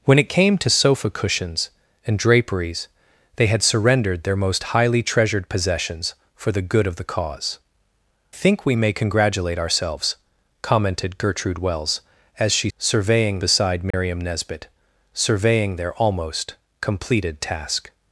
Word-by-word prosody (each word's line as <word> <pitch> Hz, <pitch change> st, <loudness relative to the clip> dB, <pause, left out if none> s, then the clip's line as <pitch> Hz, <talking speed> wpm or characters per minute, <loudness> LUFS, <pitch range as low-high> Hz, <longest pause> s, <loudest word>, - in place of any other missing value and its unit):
When 135 Hz, -1 st, +7 dB
it 145 Hz, -, +5 dB
came 195 Hz, +2 st, +5 dB
to -, -, -1 dB
sofa 135 Hz, -6 st, +4 dB
cushions 90 Hz, -5 st, -2 dB, 0.4 s
and 110 Hz, -3 st, 0 dB
draperies 100 Hz, -7 st, +2 dB, 0.5 s
they 120 Hz, -, +4 dB
had 110 Hz, 0 st, +1 dB
surrendered 110 Hz, -5 st, +3 dB
their 95 Hz, +1 st, -1 dB
most 95 Hz, -2 st, -1 dB
highly 120 Hz, 0 st, +3 dB
treasured 105 Hz, -4 st, +1 dB
possessions 85 Hz, -3 st, -2 dB, 0.2 s
for -, -, -3 dB
the 100 Hz, -1 st, -3 dB
good 105 Hz, +2 st, +1 dB
of 90 Hz, -, -5 dB
the -, -, -10 dB
cause. -, -, -5 dB, 0.7 s
"think 195 Hz, +3 st, +1 dB
we 135 Hz, -3 st, +2 dB
may 110 Hz, -2 st, +2 dB
congratulate 100 Hz, -5 st, 0 dB
ourselves," 85 Hz, 0 st, 0 dB, 0.5 s
commented 95 Hz, -4 st, -1 dB
Gertrude 95 Hz, -2 st, -2 dB
Wells 80 Hz, -4 st, -2 dB, 0.4 s
as -, -, +1 dB
she -, -, +2 dB
surveying 110 Hz, -2 st, +1 dB
beside 90 Hz, 0 st, +2 dB
Miriam 90 Hz, -2 st, -3 dB
Nesbit, 85 Hz, -2 st, -6 dB, 0.4 s
surveying 110 Hz, -3 st, +1 dB
their 85 Hz, 0 st, -6 dB
almost 85 Hz, -8 st, -2 dB, 0.3 s
completed 95 Hz, -5 st, -2 dB
task. -, -, -4 dB
100 Hz, 135 wpm, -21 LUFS, 90-115 Hz, 0.7 s, When